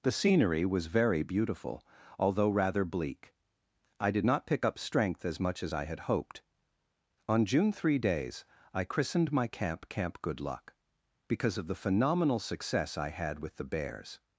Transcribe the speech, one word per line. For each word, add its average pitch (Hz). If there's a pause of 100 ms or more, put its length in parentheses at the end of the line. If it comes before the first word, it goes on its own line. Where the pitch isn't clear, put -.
The 131
scenery 107
was 92
very 104
beautiful, 90 (340)
although 98
rather 98
bleak. 80 (680)
I 104
did 101
not 131
pick 143
up 113
strength 101
as 85
much 90
as 82
I 76
had 80
hoped. - (880)
On 113
June 156
three 151
days 78 (280)
I 95
christened 151
my 131
camp 85
Camp 87
Good 71
Luck, 67 (560)
because 110
of 85
the 95
phenomenal 131
success -
I 76
had 78
with 71
the 69
bears. 65 (200)